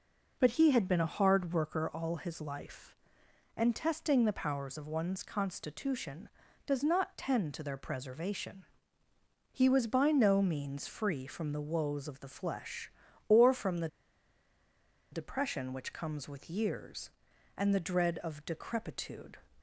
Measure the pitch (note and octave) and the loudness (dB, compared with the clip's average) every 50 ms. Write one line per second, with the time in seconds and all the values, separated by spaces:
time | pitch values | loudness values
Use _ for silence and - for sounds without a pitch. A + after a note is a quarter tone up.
0 | _ _ _ _ _ _ _ _ C4 B3 - - D#4+ D#4 B3+ A#3+ F#3+ F#3 F3+ E3+ | _ _ _ _ _ _ _ _ 4 4 6 6 6 6 6 4 4 4 2 2
1 | E3 D#3+ - - G3+ F#3+ G3 G3 F3+ E3 F3 E3 D#3 - - D#3+ D#3+ D#3+ - E3 | 2 0 2 2 4 6 6 4 2 0 0 0 -2 0 -2 -4 -2 -2 -4 -4
2 | E3 D#3+ E3+ D#3 - F3 D#3+ - D3+ D3 C#3+ C#3+ - - - - - - _ _ | -4 -4 -4 -4 -6 -8 -8 -6 -8 -8 -8 -8 -10 -12 -16 -18 -20 -20 _ _
3 | _ _ _ _ _ _ _ _ _ _ _ - A3+ A#3+ A3+ - - D#4+ D#4 - | _ _ _ _ _ _ _ _ _ _ _ 0 0 0 0 2 0 -2 -2 0
4 | - - C#4+ B3+ A#3 G#3+ G3 - - D#3 C#3+ C#3+ C#3 C3+ - D#3 D3 D3+ D#3 D#3+ | 0 2 4 4 4 4 0 0 -2 -2 -2 -2 -4 -6 -8 -10 -8 -4 -4 -2
5 | E3 F3+ F#3+ - - - - G#3 G3 F#3+ - - - D#3 - - - C#4 C4+ - | -2 -2 -4 -4 -6 -6 -2 -2 -2 -2 -4 -8 -10 -10 -10 -6 -4 -4 -4 -2
6 | - C#3+ C#3 D#3+ - - _ - - _ _ _ _ - C#4 B3+ C#4 D4+ E4+ F#4 | -4 -8 -10 -10 -14 -18 _ -20 -20 _ _ _ _ 0 0 2 4 2 4 2
7 | - - _ - - - C4+ A#3 F3+ D3+ C#3 - C#3+ C#3+ C#3 C3+ - - D3 C3 | 2 -2 _ -8 0 2 2 2 2 0 -4 -4 -4 -4 -6 -6 -4 -6 -6 -4
8 | C3 C3+ B2+ D3 E3 G3 G3+ - - - G2 G3 - _ _ _ _ _ _ _ | -4 -8 -8 -4 -4 -4 -4 -4 -6 -10 -12 -14 -20 _ _ _ _ _ _ _
9 | _ _ _ _ _ _ _ _ _ _ _ - C4 C4 B3+ C4+ A#3 G#3+ A#3 B3+ | _ _ _ _ _ _ _ _ _ _ _ 2 4 4 6 4 2 2 2 2
10 | C#4 D4+ D#4 C#4 A3+ G3 G3 G3 G3 F#3 D#3+ D3 C#3+ C#3 C#3 C#3 - - - - | 4 4 4 6 6 6 6 4 4 2 0 -2 -2 -4 -6 -8 -8 -10 -6 -2
11 | G#3+ G3+ E3 C3 C3 C3+ - - E3 D3+ D3 D3+ D3 D3+ E3 E3 D3+ D3 D3 D3 | -2 0 0 -2 -6 -8 -6 -6 -4 -4 -2 -4 -4 -2 -2 0 0 0 -2 -4
12 | C3+ C#3+ C3 - - C3 - - - F3 B2 - - - - - - - _ - | -6 -8 -10 -10 -14 -14 -10 -6 -4 -4 -4 -4 -8 -10 -10 -10 -12 -14 _ -20
13 | - - _ - _ _ G#3+ A3+ A#3+ B3+ B3+ - - G3 F3 E3+ E3 D#3 _ _ | -20 -20 _ -20 _ _ 8 8 8 8 6 2 -2 -2 -2 -2 -4 -4 _ _
14 | _ _ _ _ _ _ _ _ _ _ _ _ _ _ _ _ _ _ _ _ | _ _ _ _ _ _ _ _ _ _ _ _ _ _ _ _ _ _ _ _
15 | _ _ - D#3+ D3 - - C4 C#4+ - - C#3+ C3 C3 C3 C3 - - - - | _ _ -10 -10 -10 -6 -4 -4 -4 -2 -4 -6 -6 -4 -6 -8 -8 -10 -10 -6
16 | E3+ D#3 D3+ D3 C#3 - C#3+ C#3 - - D#3+ G3+ A3+ F#3+ C#3 G#2 - - - - | -6 -4 -4 -6 -8 -10 -12 -12 -10 -6 -4 -2 0 0 -2 -4 -8 -12 -14 -14
17 | - - _ _ _ _ _ _ _ _ _ - G3+ G3+ G3 G3 E3 - F3+ F3+ | -14 -14 _ _ _ _ _ _ _ _ _ -2 0 2 2 2 0 2 2 2
18 | F3 F3 E3+ - - E3 D3+ D3 - - D#3+ - - - - A3 - - - - | 2 2 0 -2 -6 -6 -6 -6 -6 -6 -6 -6 -6 -4 -4 -4 -4 -6 -8 -8
19 | - - - - - - - - - _ _ - | -10 -8 -10 -12 -12 -14 -18 -20 -20 _ _ -20